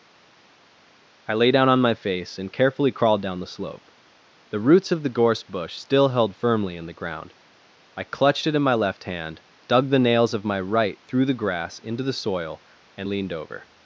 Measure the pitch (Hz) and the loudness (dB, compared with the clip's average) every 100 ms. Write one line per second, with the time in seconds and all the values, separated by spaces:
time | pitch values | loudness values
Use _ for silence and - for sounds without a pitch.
0 | _ _ _ _ _ _ _ _ _ _ | _ _ _ _ _ _ _ _ _ _
1 | _ _ - 107 120 135 131 127 123 110 | _ _ -4 2 4 6 6 6 4 0
2 | 101 90 87 - 95 - 131 135 139 - | -2 -4 -6 -10 -10 0 0 2 -2 2
3 | 113 104 95 90 87 - 87 - _ _ | 2 2 -2 -8 -10 -10 -10 -12 _ _
4 | _ _ _ _ _ 107 113 180 - 170 | _ _ _ _ _ -2 4 4 4 -4
5 | 143 120 117 110 - 95 82 - - 135 | -2 2 2 2 -4 -8 -8 -12 0 2
6 | 139 123 110 - 120 113 98 85 82 82 | 4 2 0 0 0 0 -2 -6 -12 -10
7 | 87 80 80 _ _ _ _ _ _ - | -8 -8 -12 _ _ _ _ _ _ -12
8 | - - 139 - 160 151 139 117 98 - | -12 2 2 2 -2 0 2 2 0 -2
9 | - 87 80 78 _ _ - 123 135 135 | -10 -8 -10 -14 _ _ 0 0 2 2
10 | 123 117 117 110 104 98 92 113 107 - | 4 4 2 0 -4 -4 -2 0 0 -4
11 | - 127 135 123 104 87 87 - 113 117 | -4 -2 0 -2 -4 -4 -8 -12 -10 -6
12 | 135 127 110 92 80 73 _ _ _ - | -6 -6 -6 -4 -6 -12 _ _ _ -10
13 | 98 101 95 82 78 - - _ | -6 -4 -4 -8 -10 -16 -18 _